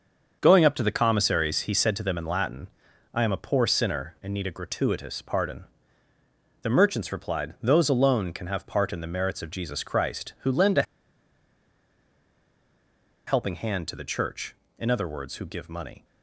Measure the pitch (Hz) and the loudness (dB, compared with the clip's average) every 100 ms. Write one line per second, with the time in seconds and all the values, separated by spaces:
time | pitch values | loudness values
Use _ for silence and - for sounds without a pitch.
0 | _ _ _ _ 160 185 156 - 107 - | _ _ _ _ 8 8 8 4 0 2
1 | 117 110 - 87 78 78 - 98 113 101 | 2 4 2 2 0 -2 -2 0 0 0
2 | 98 87 82 92 78 64 92 _ _ _ | -2 -2 -2 -2 -2 -6 -14 _ _ _
3 | _ 120 113 98 - 135 113 - 107 73 | _ 0 0 0 0 2 2 2 0 -2
4 | 71 _ 98 101 95 87 90 - 131 92 | -6 _ -6 -4 -4 -6 -10 -2 0 0
5 | 69 - - 98 85 64 - _ _ _ | -4 -12 -4 -2 -2 -6 -14 _ _ _
6 | _ _ _ _ _ _ 113 131 202 117 | _ _ _ _ _ _ 0 4 4 2
7 | - 95 - 80 73 - 110 160 151 127 | -6 -8 -4 -4 -4 -4 4 4 4 4
8 | 135 120 92 82 90 98 - 104 101 87 | 4 2 -2 -6 -6 -6 -2 0 0 -2
9 | 82 90 95 - 82 92 80 71 - 117 | -4 -2 -2 -4 -8 -6 -6 -8 -2 -2
10 | 78 - - - 131 131 202 175 - _ | -2 -4 -12 -6 -2 2 4 2 0 _
11 | _ _ _ _ _ _ _ _ _ _ | _ _ _ _ _ _ _ _ _ _
12 | _ _ _ _ _ _ _ _ _ _ | _ _ _ _ _ _ _ _ _ _
13 | _ _ - 127 101 85 113 95 85 73 | _ _ -2 0 0 -4 -4 -4 -6 -10
14 | 73 - 92 - - _ _ _ 117 120 | -8 -4 -4 -6 -14 _ _ _ -2 0
15 | 87 76 69 - 87 90 78 85 69 53 | -2 -6 -10 -10 -8 -10 -10 -10 -10 -14
16 | _ _ | _ _